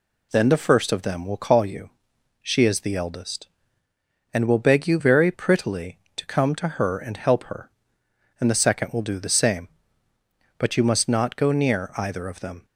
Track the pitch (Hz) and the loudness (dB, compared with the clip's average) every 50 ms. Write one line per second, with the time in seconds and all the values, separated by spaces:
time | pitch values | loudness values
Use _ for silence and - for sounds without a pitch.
0 | _ _ _ _ _ _ - 110 110 127 160 151 - - 139 113 - - 113 92 | _ _ _ _ _ _ 2 4 4 4 4 2 4 4 4 4 4 0 -4 -4
1 | - 98 90 87 87 95 101 - - - 127 117 104 98 95 - 104 - _ _ | -4 -6 -6 -6 -6 -8 -8 -8 2 4 4 4 4 0 -8 -12 -14 -16 _ _
2 | _ _ _ _ _ _ _ _ _ - - 139 123 110 101 - - 104 98 92 | _ _ _ _ _ _ _ _ _ -4 2 4 4 4 2 0 -4 -4 -4 -4
3 | 87 87 82 87 87 - - - - _ _ _ _ _ _ _ _ _ _ _ | -6 -6 -8 -12 -12 -12 -12 -12 -14 _ _ _ _ _ _ _ _ _ _ _
4 | _ _ _ _ _ _ - 117 117 113 120 113 117 139 135 143 - 165 165 165 | _ _ _ _ _ _ -2 -2 2 2 2 4 4 4 4 4 2 0 -2 2
5 | 139 127 127 147 165 180 180 - - - 185 180 - 120 98 90 82 87 - _ | 4 4 4 4 4 2 -2 -4 0 0 0 0 0 -6 -6 -6 -8 -12 -14 _
6 | _ _ _ - - - - 151 135 139 151 - - 165 - - 110 92 90 95 | _ _ _ -14 -14 -4 -2 0 0 0 0 -4 -6 -8 -2 -2 -2 -2 -2 -6
7 | - 117 107 - - 131 127 - - - - - - _ _ _ _ _ _ _ | -8 -10 -12 -2 2 2 2 2 0 -10 -12 -12 -12 _ _ _ _ _ _ _
8 | _ _ _ _ _ _ _ _ 123 117 113 - - 113 104 - - - - 117 | _ _ _ _ _ _ _ _ 0 0 0 2 2 2 2 0 -4 -6 -6 -6
9 | 107 113 101 92 101 98 - - - 117 101 85 87 _ _ _ _ _ _ _ | -4 -4 -6 -6 -4 -2 0 2 2 2 0 -2 -10 _ _ _ _ _ _ _
10 | _ _ _ _ _ _ _ _ _ _ _ _ - 117 - - 117 117 113 - | _ _ _ _ _ _ _ _ _ _ _ _ -4 -2 0 2 2 2 2 0
11 | - - 120 113 117 123 - - 143 143 143 143 143 135 113 92 92 - - - | 0 0 0 0 0 -2 -2 -2 -2 0 0 0 0 0 0 -2 -4 -8 -8 -6
12 | 101 98 90 92 87 95 90 - - 92 90 87 _ _ _ | -6 -6 -6 -8 -10 -10 -10 -10 -12 -12 -12 -14 _ _ _